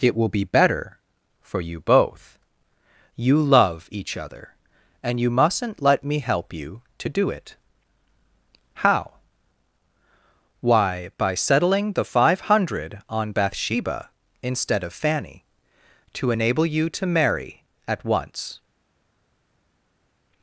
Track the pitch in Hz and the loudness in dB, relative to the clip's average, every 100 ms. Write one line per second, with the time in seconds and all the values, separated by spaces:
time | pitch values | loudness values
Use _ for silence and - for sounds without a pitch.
0 | 123 113 113 101 98 127 180 78 - - | 2 2 0 -2 0 2 2 0 -8 -18
1 | _ _ _ _ _ 98 85 82 - 127 | _ _ _ _ _ -6 -6 -6 4 4
2 | 92 57 - _ _ _ _ _ _ _ | 4 -4 -20 _ _ _ _ _ _ _
3 | _ - 120 151 147 135 95 82 - 101 | _ -2 2 2 6 6 6 0 -10 -10
4 | - - 76 62 - _ _ _ _ _ | -8 -10 -10 -14 -20 _ _ _ _ _
5 | 123 120 120 120 156 - 233 - 139 143 | -4 0 0 4 2 2 -8 0 2 2
6 | 143 147 127 92 - 82 73 110 _ _ | 0 -4 -2 -4 -4 -10 -10 -12 _ _
7 | 160 151 233 71 - - _ _ _ _ | -6 -2 -2 -4 -12 -20 _ _ _ _
8 | _ _ _ _ _ _ _ - 202 151 | _ _ _ _ _ _ _ -2 0 0
9 | - _ _ _ _ _ _ _ _ _ | -4 _ _ _ _ _ _ _ _ _
10 | _ _ _ _ _ _ 120 113 95 90 | _ _ _ _ _ _ 2 4 4 -2
11 | 87 - 98 92 - 143 175 196 208 180 | -10 -4 -2 -2 2 2 4 0 0 -4
12 | 104 120 131 185 - 214 185 95 78 101 | -2 2 2 2 2 2 2 -4 -6 -12
13 | - 110 107 107 98 - - 113 147 64 | -8 -6 -2 0 -2 -2 -4 -4 -4 -8
14 | - _ _ _ 127 131 - 107 87 - | -10 _ _ _ -6 -6 -2 -2 -2 -4
15 | 151 156 78 - _ _ _ _ _ _ | -2 -2 -6 -18 _ _ _ _ _ _
16 | _ - 123 113 113 127 165 156 160 - | _ -4 -2 2 2 2 0 0 -2 -2
17 | 185 170 135 80 65 - _ _ - 107 | -2 0 0 0 -6 -16 _ _ -8 -6
18 | 110 101 71 - - - _ _ _ _ | 0 -2 -2 -14 -14 -16 _ _ _ _
19 | _ _ _ _ _ _ _ _ _ _ | _ _ _ _ _ _ _ _ _ _
20 | _ _ _ _ | _ _ _ _